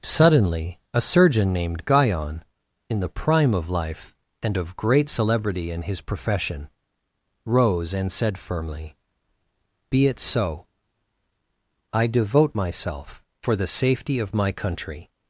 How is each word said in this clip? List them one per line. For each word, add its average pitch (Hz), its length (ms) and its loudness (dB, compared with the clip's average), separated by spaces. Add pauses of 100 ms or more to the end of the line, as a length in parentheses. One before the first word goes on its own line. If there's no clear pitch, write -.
Suddenly, 92 760 2 (160)
a 120 60 2
surgeon 110 520 4
named 85 320 -4
Guyon, 85 580 0 (460)
in 107 120 -2
the 90 80 -4
prime 156 440 2
of 82 160 -2
life, 82 460 -6 (260)
and 101 160 -2
of 87 180 -6
great 139 360 2
celebrity 104 640 0
in 85 100 -6
his 92 180 -4
profession, 90 680 -4 (760)
rose 101 480 0
and 95 200 -2
said 107 260 0
firmly, 78 560 -8 (960)
"Be 135 160 4
it 131 140 0
so: 87 460 0 (1300)
I 113 140 2
devote 120 500 2
myself 85 680 -4 (180)
for 117 140 0
the 95 120 -2
safety 131 520 0
of 104 140 -6
my 101 180 0
country. 80 580 -6 (200)